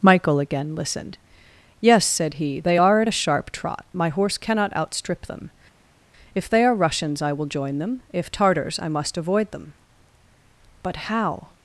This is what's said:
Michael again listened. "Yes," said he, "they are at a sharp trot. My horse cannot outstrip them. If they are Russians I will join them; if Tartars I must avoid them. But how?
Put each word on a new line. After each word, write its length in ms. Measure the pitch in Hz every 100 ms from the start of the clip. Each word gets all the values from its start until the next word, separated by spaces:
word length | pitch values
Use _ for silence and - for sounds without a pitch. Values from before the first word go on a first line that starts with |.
Michael 380 | 190 185 - 143
again 340 | 143 139 151
listened. 460 | 156 143 - - - _ - - - _ _
"Yes," 260 | 220 226
said 300 | - - 156
he, 240 | 147 147 135
"they 180 | 156 175
are 260 | 185 214
at 80 | 220
a 40 |
sharp 400 | - - 143 -
trot. 340 | - - - -
My 160 | 180 170
horse 280 | 156 202 -
cannot 380 | - 220 202
outstrip 500 | - 156 - - 170
them. 240 | - - - _ - _ _ _ _ _ -
If 140 | 196 -
they 160 | 226
are 100 | 240
Russians 480 | 226 165 - 156 147
I 100 | 147
will 140 | 143 151
join 320 | 143 139 143
them; 240 | 180 254 -
if 220 | 175 -
Tartars 480 | - 196 175 - -
I 80 | 165
must 300 | 151 147 -
avoid 320 | 165 202 208
them. 240 | - 147 - _ _ _ _ _ _ _ _ - _
But 140 | 185 175
how? 540 | - 226 190 180 - _